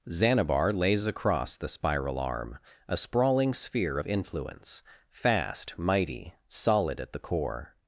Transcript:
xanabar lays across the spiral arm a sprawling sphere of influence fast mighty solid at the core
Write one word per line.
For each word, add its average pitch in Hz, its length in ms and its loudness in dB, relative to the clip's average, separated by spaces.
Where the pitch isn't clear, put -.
xanabar 87 640 2
lays 98 300 4
across 90 520 0
the - 100 -4
spiral 69 500 0
arm 60 400 -4
a 90 100 0
sprawling 131 560 2
sphere 90 460 0
of 76 100 -2
influence - 760 -4
fast - 680 -2
mighty 95 580 -2
solid 95 540 0
at 65 120 -8
the - 60 -8
core 64 560 -4